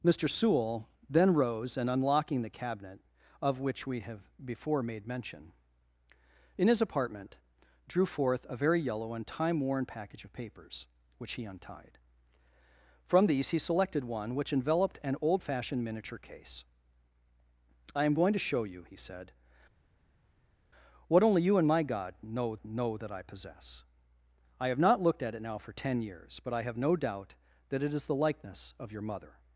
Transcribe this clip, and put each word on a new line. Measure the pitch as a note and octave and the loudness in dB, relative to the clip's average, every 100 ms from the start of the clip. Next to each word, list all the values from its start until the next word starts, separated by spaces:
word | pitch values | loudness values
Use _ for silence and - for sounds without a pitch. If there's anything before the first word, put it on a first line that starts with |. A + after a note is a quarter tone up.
Mister | E3+ E3 D#3 | 4 4 0
Sewell | - A3+ D3 A2+ A#2 A2 _ - | 2 4 4 2 -4 -8 _ 2
then | D3 F#3+ | 4 6
rose, | D#3+ B2 A2+ B2 - | 6 4 0 -4 -2
and | B2 | 0
unlocking | B2+ C3+ D3 D3 C3 | 2 4 2 2 -4
the | A2 | -4
cabinet, | - B2 G#2+ G2 G2 _ _ _ - | -6 -8 -6 -10 -16 _ _ _ -4
of | C#3+ C3 | -2 0
which | C3+ B2+ | -4 -4
we | C3+ B2 | -6 -6
have | G#2+ G#2+ - - | -6 -12 -16 -14
before | C3 A#2 D3+ D3 | -10 -8 -2 0
made | A#2 A2 | 0 -6
mention, | G#2+ B2+ - D#2 D#2+ _ _ _ _ _ _ _ _ _ _ - | -8 -8 -8 -14 -18 _ _ _ _ _ _ _ _ _ _ 0
in | G3 | 2
his | A#3 | 4
apartment, | A3 C#3+ B2 G2+ G2 - _ _ _ _ - | 2 0 -2 -6 -12 -18 _ _ _ _ -4
drew | F3 F#3+ | 0 0
forth | - C3 B2+ - | 2 0 0 -4
a | |
very | A#2 C#3+ E3+ | 0 2 2
yellow | C3+ A2 A2+ | 0 -4 -4
and | A2+ A2+ | -6 -8
time | - E3 E3 | -2 0 2
worn | C3+ C3+ | 0 -2
package | B2+ A#2 G#2 - | -2 -6 -12 -14
of | G2+ | -16
papers, | - A2+ - D#2+ - - _ _ _ | -12 -12 -12 -14 -14 -14 _ _ _
which | A#2 | -10
he | - | -8
untied. | A2 F#2+ - E2 - - _ _ _ _ _ _ _ _ _ _ | -8 -10 -14 -16 -18 -20 _ _ _ _ _ _ _ _ _ _
From | _ F3+ G3+ | _ 6 6
these | C3+ C#3 | 2 2
he | D#3+ | -2
selected | - E3+ F#3 D3+ | 0 0 2 0
one | B2 A2+ G#2+ | -2 -6 -2
which | B2+ C#3+ | -4 0
enveloped | C#3 B2+ E3 F#3 - | 0 2 2 0 -2
an | C#3 C3+ | -6 -2
old | D3+ F3+ | 0 0
fashioned | - B2+ - B2+ | -2 -4 -4 -4
miniature | A2+ A2 - A2+ | -4 -6 -10 -14
case. | - - - - - _ _ _ _ _ _ _ _ _ _ _ - | -14 -18 -16 -18 -18 _ _ _ _ _ _ _ _ _ _ _ -6
"I | C#3+ | 0
am | D3+ | 2
going | D3+ F#3 | 4 4
to | G#3 - | 2 0
show | C3 | -2
you," | G#2 F2+ | -2 -8
he | E2+ | -14
said, | F#2+ - F2+ F2+ _ _ _ _ _ _ _ _ _ _ _ _ _ _ - - - _ | -12 -10 -10 -12 _ _ _ _ _ _ _ _ _ _ _ _ _ _ -20 -20 -20 _
"what | E3+ | 6
only | A3 F#3 | 8 6
you | F3 G3+ | 6 6
and | D#3 | 6
my | E3 | 4
God | C#3+ G#2+ F#2 - | 2 -4 -4 -10
know | A2 A#2 A#2+ A2 | -6 -2 -2 -4
know | G#2+ A2 A#2+ A2 | -8 -4 -4 -4
that | A2 | -8
I | G2 | -10
possess. | - F#2+ F#2 D#2 - - _ _ _ _ _ _ _ _ | -10 -14 -14 -14 -14 -14 _ _ _ _ _ _ _ _
I | B2+ | -2
have | B2+ | 4
not | F3+ A3+ | 4 6
looked | E3+ - | 4 2
at | A#2+ | -4
it | A2 | -6
now | A2+ G#2+ | -8 -8
for | - | -10
ten | - C3+ B2 | -6 -2 -2
years, | G#2+ E2+ - - | -2 -8 -14 -10
but | B2+ | -4
I | A#2 | -4
have | A#2 A#2 | -4 -2
no | C#3+ F3 | 0 2
doubt | C3+ G2 G2 - _ _ _ | 0 -4 -12 -20 _ _ _
that | C3+ | -2
it | D3 | -2
is | D3 - | -2 -2
the | C#3 | 0
likeness | D#3 D3 G2+ - - - | 0 0 -10 -12 -14 -12
of | A#2+ | -12
your | G#2+ | -8
mother." | G#2+ G2 D#2 - _ | -6 -6 -10 -20 _